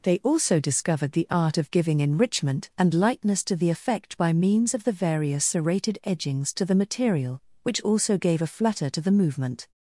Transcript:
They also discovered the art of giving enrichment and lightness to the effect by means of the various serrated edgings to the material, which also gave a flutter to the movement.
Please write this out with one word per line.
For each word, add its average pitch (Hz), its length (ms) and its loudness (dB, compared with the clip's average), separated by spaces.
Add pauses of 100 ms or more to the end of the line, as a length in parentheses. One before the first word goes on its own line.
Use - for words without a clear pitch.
They 180 200 2
also 277 360 2
discovered 143 540 -2
the 165 160 0
art 165 280 0
of 156 140 -4
giving 165 280 2
enrichment 147 760 0
and 180 160 4
lightness 202 520 0
to 202 100 -2
the 170 140 0
effect - 500 -4
by 165 160 2
means 202 400 2
of 233 100 -6
the 247 80 0
various 156 540 -2
serrated 185 580 -2
edgings 143 500 -4
to 196 120 -2
the 190 100 2
material, 190 680 0 (220)
which - 180 -4
also 214 360 0
gave 165 240 0
a 165 60 -2
flutter 214 420 -2
to 165 120 -6
the 180 100 0
movement. 139 580 0 (180)